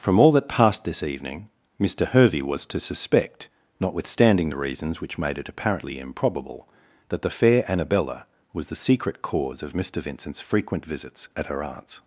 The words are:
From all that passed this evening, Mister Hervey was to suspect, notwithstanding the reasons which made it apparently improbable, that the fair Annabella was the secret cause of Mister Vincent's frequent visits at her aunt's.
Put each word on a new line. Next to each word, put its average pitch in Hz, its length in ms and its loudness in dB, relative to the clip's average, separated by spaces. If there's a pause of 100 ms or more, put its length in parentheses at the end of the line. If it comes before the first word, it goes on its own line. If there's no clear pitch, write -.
From 95 180 4
all 151 120 10
that 143 260 0
passed 110 260 4
this 82 200 -4
evening, 71 460 -8 (280)
Mister 98 280 0
Hervey 113 360 6
was 69 240 -4
to - 140 -4
suspect, - 720 0 (300)
notwithstanding 92 720 2
the 69 160 -4
reasons 73 380 -6
which - 160 -10
made 71 200 -4
it 71 120 -10
apparently 69 500 -4
improbable, 67 720 -6 (400)
that 92 120 -4
the - 140 -2
fair 120 340 4
Annabella 82 560 -2 (280)
was 76 140 -6
the - 160 -6
secret - 380 0
cause 67 400 -4
of 78 140 -10
Mister 90 240 -2
Vincent's 73 400 -8
frequent 101 460 -2
visits 73 520 -10
at - 120 -6
her 71 160 -4
aunt's. - 320 -12 (100)